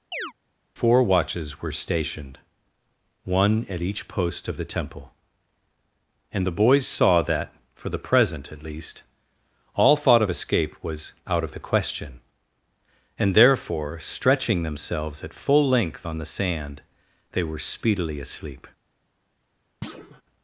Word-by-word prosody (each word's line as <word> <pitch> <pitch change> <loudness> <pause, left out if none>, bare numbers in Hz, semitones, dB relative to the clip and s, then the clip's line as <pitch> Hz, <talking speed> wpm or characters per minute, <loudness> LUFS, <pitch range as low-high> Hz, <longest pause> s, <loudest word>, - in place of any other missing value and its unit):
Four 120 +2 +4
watches 85 -5 -1
were 80 - -4
stationed, 75 -3 -3 0.9
one 100 +5 +2
at 90 -4 -6
each 100 +4 -3
post 90 -3 -3
of - - -5
the - - -6
temple; - - -7 1.2
and 95 - -2
the 95 +2 -3
boys 130 +4 +6
saw 85 -2 +4
that, - - -2 0.2
for - - -8
the - - -6
present, 70 +2 +1
at 75 0 -15
least, 80 0 -7 0.7
all 150 - +5
thought 125 -6 +5
of 105 -4 +1
escape 90 - -1
was 80 -1 -6 0.2
out - - 0
of - - -8
the - - -10
question. 65 -4 -2 1.0
And 100 -1 0
therefore, 85 - +4
stretching 120 -8 +2
themselves 75 0 -4
at - - -9
full 145 0 +3
length 95 -9 0
on 80 -1 -5
the 80 0 -4
sand, 75 -7 -3 0.5
they 90 - 0
were 80 -1 -6
speedily 90 -9 +1
asleep. 70 - -6
85 Hz, 130 wpm, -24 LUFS, 75-110 Hz, 1.2 s, boys